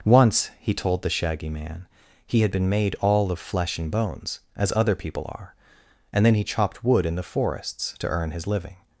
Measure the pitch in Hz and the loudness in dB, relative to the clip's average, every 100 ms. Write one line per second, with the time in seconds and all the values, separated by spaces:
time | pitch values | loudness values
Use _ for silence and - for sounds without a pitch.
0 | 104 127 120 - - - - - 95 90 | 8 8 8 4 -4 -6 -4 -2 0 0
1 | 85 - 82 78 78 78 78 82 90 _ | -2 -2 -2 -4 -6 -8 -8 -10 -14 _
2 | _ _ _ 117 107 95 92 104 104 - | _ _ _ 2 2 2 0 2 0 0
3 | 101 104 98 87 - 95 87 - 82 104 | 2 2 2 -4 -4 -2 -2 -4 -4 -2
4 | 107 73 - - _ - 101 107 110 95 | -4 -6 -10 -12 _ -4 0 2 0 0
5 | 82 - - - - _ _ _ _ _ | -4 -8 -8 -12 -16 _ _ _ _ _
6 | _ 104 113 107 101 - 101 - 117 117 | _ 2 4 4 0 0 -2 0 2 2
7 | 82 85 - 139 110 67 - - - - | 2 -4 -4 -2 -2 -4 -10 -10 -10 -6
8 | - 85 80 80 101 104 85 - _ _ | -4 -2 -4 -6 -4 -4 -4 -18 _ _